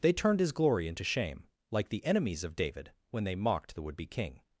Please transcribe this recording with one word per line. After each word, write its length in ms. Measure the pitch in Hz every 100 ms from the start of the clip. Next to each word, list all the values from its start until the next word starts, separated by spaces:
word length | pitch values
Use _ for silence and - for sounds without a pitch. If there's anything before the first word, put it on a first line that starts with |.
They 120 | 160
turned 260 | 180 214 202
his 120 | 175
glory 360 | 143 156 104 82
into 160 | 82
shame, 420 | 92 135 90 67 - _ _
like 200 | 107 101
the 140 | 110
enemies 400 | 156 208 123 80
of 120 | 87
David 360 | 78 78 - 71 _ _
when 120 | 117
they 120 | 98
mocked 400 | 92 110 95 -
the 80 | -
would 140 | 76 73
be 100 | 78
king. 340 | - 82 64 _ _